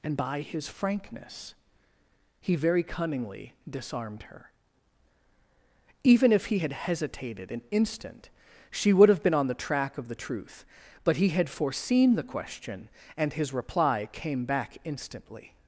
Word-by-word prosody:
And 150 -2 -4
by 140 +1 -3
his 150 -1 -7
frankness 200 0 -7 0.8
he 180 - 0
very 170 +3 +2
cunningly 150 - -6 0.2
disarmed 110 -3 -8
her. - - -20 1.6
Even 250 -1 +8
if 210 -3 +4
he 210 - 0
had 155 -6 -2
hesitated 135 - -6
an 120 - -6
instant 220 +1 -2 0.4
she 205 -2 +3
would 205 +2 +11
have 205 - +4
been 185 - +4
on 145 -3 +3
the 125 - -3
track 140 +2 -2
of 125 -5 -9
the 115 - -7
truth, - - -9 0.4
but - - +3
he 195 +3 +4
had 175 -2 0
foreseen 240 - +3
the - - -2
question 250 - -9 0.3
and 155 -2 -1
his 150 -3 -3
reply 110 -4 0
came 140 -6 -4
back 140 +1 -3
instantly. 150 -5 -11
155 Hz, 145 wpm, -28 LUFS, 135-195 Hz, 1.6 s, would